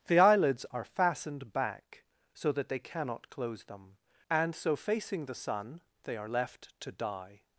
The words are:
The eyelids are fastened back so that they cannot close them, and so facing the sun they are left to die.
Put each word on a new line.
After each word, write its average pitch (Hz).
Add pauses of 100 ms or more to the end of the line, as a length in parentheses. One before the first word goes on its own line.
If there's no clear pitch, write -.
The 170
eyelids 180
are 120
fastened 147
back 107 (300)
so -
that 135
they 135
cannot 127
close 117
them, 98 (320)
and 160
so 156
facing 202
the 127
sun 113 (240)
they 120
are 107
left 120
to 131
die. 101 (160)